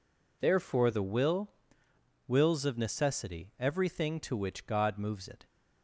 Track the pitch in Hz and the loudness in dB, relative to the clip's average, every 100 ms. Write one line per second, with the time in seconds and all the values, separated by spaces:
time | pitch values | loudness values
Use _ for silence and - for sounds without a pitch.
0 | _ _ _ _ 147 185 - 127 120 110 | _ _ _ _ 2 2 0 2 2 2
1 | 95 113 143 185 208 _ _ _ _ _ | 0 0 2 0 -4 _ _ _ _ _
2 | _ _ - 127 156 156 139 117 113 - | _ _ 0 4 4 2 -2 -2 -4 0
3 | 143 - - 82 90 - 131 165 185 - | -2 -2 -8 -10 -12 -4 -2 0 -2 0
4 | 156 160 - 113 95 - - 107 107 101 | -4 -4 -4 -2 -2 -4 -4 0 0 0
5 | 104 104 - - - _ _ _ | -4 -6 -10 -16 -20 _ _ _